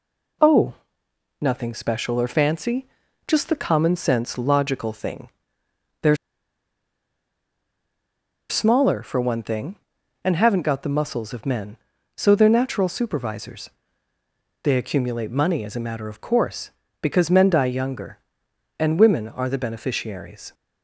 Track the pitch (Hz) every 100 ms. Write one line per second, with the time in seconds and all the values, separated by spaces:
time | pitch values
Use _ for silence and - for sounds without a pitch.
0 | _ _ _ _ 302 285 127 - _ _
1 | _ _ _ _ 147 123 117 113 - 110
2 | - 120 123 - 147 160 - 247 - _
3 | _ _ - 302 - 302 - 156 165 180
4 | - 123 120 - 123 143 135 135 113 107
5 | 95 - - _ _ _ _ _ _ _
6 | 151 151 _ _ _ _ _ _ _ _
7 | _ _ _ _ _ _ _ _ _ _
8 | _ _ _ _ _ - 214 247 247 113
9 | - 131 123 117 110 110 135 208 _ _
10 | _ _ 190 170 226 196 156 139 143 143
11 | 151 131 107 117 135 120 104 120 _ _
12 | _ - - 202 214 226 254 - 185 -
13 | 240 143 113 107 - - - _ _ _
14 | _ _ _ _ _ _ 151 127 117 139
15 | 123 117 110 127 147 151 104 120 117 113
16 | 107 107 - 233 120 - - _ _ _
17 | 147 185 165 185 190 165 127 127 135 120
18 | 92 - _ _ _ _ _ - 156 160
19 | 220 143 110 - 127 127 123 113 135 117
20 | 113 95 90 104 - _ _ _